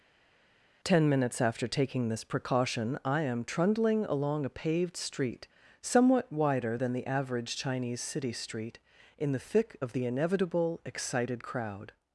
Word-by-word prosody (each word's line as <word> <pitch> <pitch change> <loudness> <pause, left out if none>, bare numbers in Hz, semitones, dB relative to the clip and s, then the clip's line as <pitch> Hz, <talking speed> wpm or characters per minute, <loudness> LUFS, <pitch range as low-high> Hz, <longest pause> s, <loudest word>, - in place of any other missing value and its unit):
Ten 165 -5 +6
minutes 130 -4 +2
after 115 +2 +1
taking 130 -2 0
this 110 0 -3
precaution 125 0 0
I 135 +4 +2
am 120 -5 -2
trundling 215 - +2
along 145 -2 -1
a 125 - -4
paved 170 +2 -1
street, - - -4 0.3
somewhat 250 - +5
wider 130 -7 +1
than 125 0 -1
the 125 - -4
average 125 -3 -2
Chinese 125 -3 -3
city 135 -5 -3
street, 115 -1 -7 0.4
in 145 -2 0
the 130 - 0
thick 215 - 0
of 130 -3 -5
the 125 -2 -1
inevitable 165 +5 +1
excited 125 -1 -3
crowd. 110 -4 -7
135 Hz, 145 wpm, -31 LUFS, 120-160 Hz, 0.4 s, Ten